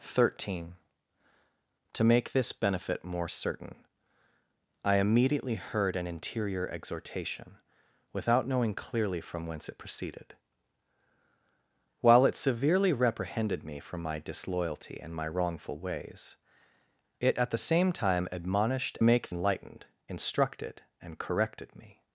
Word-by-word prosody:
Thirteen, 85 -3 0 1.2
To - - 0
make 120 +1 +5
this 130 -3 +3
benefit 95 -5 -2
more 90 -1 -4
certain, - - -2 1.1
I 100 0 +3
immediately 120 +5 +3
heard 100 -1 -1
an 90 -1 -2
interior 95 +2 -3
exhortation, - - -6 0.5
without 120 +2 +2
knowing 125 -5 +1
clearly 105 -5 -2
from 85 0 -8
whence 80 -2 -7
it - - -15
proceeded; - - -5 1.6
while 120 +2 +9
it - - +3
severely 150 +9 +3
reprehended 115 -3 0
me 75 -2 -9
for 90 - -10
my 80 -2 -4
disloyalty 85 +1 -4
and 85 - -10
my 80 -1 -4
wrongful 85 -3 -3
ways, 90 +2 -7 0.8
it - - +3
at 125 0 +2
the 115 - -1
same 170 +10 +5
time 90 - 0
admonished 100 +9 -1
make 115 +1 +5
enlightened, 90 +3 -3 0.2
instructed - - -1 0.2
and 85 -2 -13
corrected - - -2
me. - - -21
100 Hz, 120 wpm, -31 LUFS, 85-120 Hz, 1.6 s, while